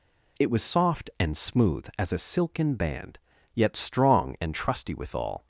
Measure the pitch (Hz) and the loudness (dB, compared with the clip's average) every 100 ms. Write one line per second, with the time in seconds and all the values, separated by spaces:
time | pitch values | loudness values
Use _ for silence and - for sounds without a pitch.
0 | _ _ _ _ 143 113 - 175 175 156 | _ _ _ _ 0 2 2 2 2 0
1 | - _ 78 76 - 123 107 65 - - | -8 _ -2 0 0 4 2 2 -8 -6
2 | 95 87 - - 170 - 156 120 82 - | -2 0 0 0 -2 -2 -2 0 -4 -4
3 | - - _ _ _ - 107 - - - | -12 -18 _ _ _ 0 2 2 -2 2
4 | 135 110 67 - 82 78 - 90 - 82 | 4 4 2 -6 -6 -4 -4 -4 -6 -8
5 | - 64 55 50 | -8 -6 -6 -8